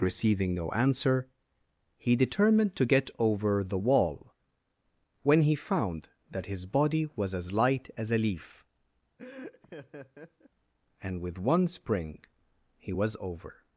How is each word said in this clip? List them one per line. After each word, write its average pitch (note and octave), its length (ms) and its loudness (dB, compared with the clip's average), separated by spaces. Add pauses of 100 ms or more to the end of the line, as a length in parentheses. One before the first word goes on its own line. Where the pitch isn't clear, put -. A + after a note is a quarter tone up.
Receiving F#2+ 540 0
no E2+ 160 -4
answer, C3 560 0 (680)
he A#2+ 200 2
determined G#3 600 2
to B2+ 120 2
get C3 320 2
over G#2 440 2
the F#2+ 140 -2
wall, G2 560 0 (920)
when D#3 200 4
he D3+ 120 4
found G#2 540 -2 (220)
that F#2 160 -6
his F#2+ 180 -6
body D3 500 0
was G2 200 -2
as F2+ 180 -6
light B2+ 460 0
as A2+ 160 -4
a A2+ 60 2
leaf, G#2 460 -4 (2250)
and F#2 180 -4
with F2 160 -6
one D#3 300 2
spring E2+ 580 -6 (540)
he - 140 -10
was G#2 280 -2
over. F2 440 -10 (140)